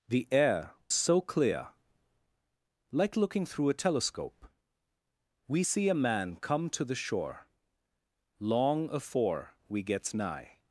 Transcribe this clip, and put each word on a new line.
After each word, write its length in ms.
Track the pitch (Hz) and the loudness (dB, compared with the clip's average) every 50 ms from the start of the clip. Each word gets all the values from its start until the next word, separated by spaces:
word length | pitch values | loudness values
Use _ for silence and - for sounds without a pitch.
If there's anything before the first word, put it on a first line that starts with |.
| _ | _
The 200 | - 117 127 - - | 0 -2 -2 0 4
air 420 | 131 135 147 135 101 82 80 82 - _ _ _ - | 4 4 6 4 2 0 -2 -8 -16 _ _ _ -4
so 280 | - - - 170 185 | -2 2 4 4 2
clear, 480 | - - - 165 143 110 87 65 64 - _ _ _ _ _ _ _ _ _ _ _ _ _ _ _ _ _ _ _ _ _ _ _ _ | 2 0 0 2 2 2 2 0 -6 -12 _ _ _ _ _ _ _ _ _ _ _ _ _ _ _ _ _ _ _ _ _ _ _ _
like 260 | - 147 196 208 - | 0 0 0 2 2
looking 280 | 220 208 190 - 202 180 | 0 0 2 0 -4 -4
through 240 | - - - 147 139 | -2 -2 0 2 2
a 40 | 139 | 0
telescope, 760 | - - 185 160 123 - - - - 73 - _ _ - - _ _ _ _ _ _ _ _ _ _ _ _ _ _ _ _ _ _ _ | 2 0 0 0 2 -2 -2 -4 -6 -10 -10 _ _ -20 -20 _ _ _ _ _ _ _ _ _ _ _ _ _ _ _ _ _ _ _
we 160 | - 135 175 | -2 0 0
see 280 | 180 - - 202 202 196 | 0 0 0 2 2 4
a 60 | 185 | 4
man 420 | 151 131 120 110 104 95 90 87 | 4 4 2 2 0 0 -4 -6
come 320 | - - - 147 151 170 160 | -10 -2 -2 0 0 0 -4
to 140 | - - 147 | -4 -4 -4
the 100 | 120 131 | -4 -4
shore 520 | - - - 113 95 80 67 - - - _ _ _ _ _ _ _ _ _ _ _ _ _ _ _ _ _ _ _ | -6 -4 -2 -2 -2 -2 -4 -8 -12 -18 _ _ _ _ _ _ _ _ _ _ _ _ _ _ _ _ _ _ _
long 520 | 104 107 113 120 131 139 151 156 160 147 | -2 0 2 2 2 2 0 0 -2 -4
afore 640 | - - - - - 135 117 98 82 71 - - _ _ _ _ | -4 -6 -6 -2 0 0 0 2 0 -2 -6 -12 _ _ _ _
we 140 | 104 104 | -6 -4
gets 300 | 95 104 98 98 - - | -2 -2 -4 -2 -4 -4
nigh. 460 | - 107 104 92 78 - 117 - - _ _ _ | -4 -4 -4 -4 -6 -8 -12 -18 -20 _ _ _